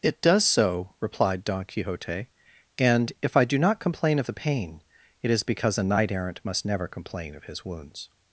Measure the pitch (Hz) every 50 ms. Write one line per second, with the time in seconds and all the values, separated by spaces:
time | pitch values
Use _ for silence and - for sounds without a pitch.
0 | - 160 135 _ - 170 180 214 208 - - - 110 92 90 87 90 - _ _
1 | - 104 - - 113 95 95 92 95 - 98 95 92 - - 110 92 101 90 87
2 | - - 85 92 117 _ _ _ _ _ _ _ _ _ _ - 127 123 120 120
3 | 120 113 - _ - 131 - 139 127 123 139 135 156 190 220 - - 180 165 -
4 | - 156 151 147 127 - 107 - - 156 143 131 92 80 78 78 _ _ _ _
5 | _ _ _ _ - 117 117 110 - - 110 - - 113 101 - 98 95 104 107
6 | 110 95 101 92 90 92 85 - _ 98 90 - - 104 104 92 90 82 - 90
7 | 85 - - 90 80 78 73 76 - - 78 - - 95 87 82 73 73 - -
8 | - _ _ _ _ _